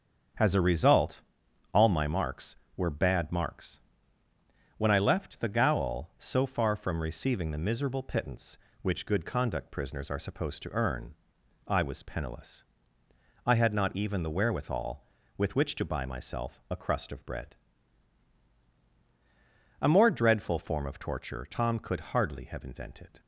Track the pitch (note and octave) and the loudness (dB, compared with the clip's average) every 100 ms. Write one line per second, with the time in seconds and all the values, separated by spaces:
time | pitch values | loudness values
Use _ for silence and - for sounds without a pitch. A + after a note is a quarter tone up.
0 | _ _ _ - G#2+ F#2+ F2+ E2 C3+ A#2 | _ _ _ 2 4 6 4 6 6 6
1 | D2 - _ _ _ _ _ G2+ A2 D#2+ | 4 -6 _ _ _ _ _ 4 6 4
2 | D2+ F2 C#2 - - - _ - F2 D2 | 2 0 -2 -4 -8 -8 _ -2 -2 2
3 | F#2 F#2 D#2+ F2 C#2+ - - - _ _ | 2 2 0 -2 -2 -6 -16 -16 _ _
4 | _ _ _ _ _ _ _ _ A2 G2+ | _ _ _ _ _ _ _ _ 4 4
5 | G#2 F#3 - - A2 A2+ C3+ C3+ C2 A#1+ | 4 2 -2 -6 -2 2 2 2 0 -4
6 | D#2+ _ - B2+ C3+ - A2 G#2+ - E2 | -8 _ -2 0 0 0 0 0 -2 -2
7 | D#2+ - C3+ A2 D#2+ D2+ F2 A#2 C#3 C3+ | -2 -2 -2 -2 -2 -2 -2 -2 -2 -4
8 | - - C#2 - - - _ _ F#2+ F2 | -4 -4 -4 -10 -10 -12 _ _ -2 -2
9 | - G2+ - B2 B2 D#2 - - C#2 C#2+ | 0 0 0 -2 0 -2 -6 -6 -4 -6
10 | C#2 C#2+ - - D#2 - - A2+ G#2+ B1 | -4 -6 -6 -4 -6 -4 -6 -2 -2 -2
11 | A1+ - _ _ _ _ - F#2+ C#2+ C#2 | -8 -16 _ _ _ _ -2 0 0 -4
12 | - - C2+ A#1 - - _ _ _ _ | -6 -6 -6 -8 -12 -14 _ _ _ _
13 | _ _ _ _ - A#2 A#2 G#2 F#2+ - | _ _ _ _ 0 4 4 2 0 0
14 | G#2 G2 D#2+ E2 A2+ E2+ - B1+ A1+ - | -2 -2 -2 0 0 -2 -4 -4 -4 -8
15 | _ _ _ - G2+ C3 - - E2+ D2+ | _ _ _ -4 0 0 0 -2 -2 -2
16 | C2 B1+ - B1 A#1+ - _ - - D2+ | -4 -6 -6 -6 -8 -10 _ -8 -2 -4
17 | - C#2+ - A#1+ - _ _ _ _ _ | -4 -12 -10 -10 -10 _ _ _ _ _
18 | _ _ _ _ _ _ _ _ _ _ | _ _ _ _ _ _ _ _ _ _
19 | _ _ _ _ _ _ _ _ C#3+ F3 | _ _ _ _ _ _ _ _ 4 6
20 | A3+ C#3+ A#2 A2 - E2 - D#2 C#2 - | 6 6 4 4 2 -2 0 -2 -2 -6
21 | - C#2 - A#1+ - - A#2 A2+ - F2+ | -6 -6 -6 -10 -8 -2 -2 -2 -4 -6
22 | - B2 F#2+ C2+ - - B1+ - A#1 - | -2 -2 -2 -4 -8 -10 -10 -10 -12 -12
23 | - - | -20 -20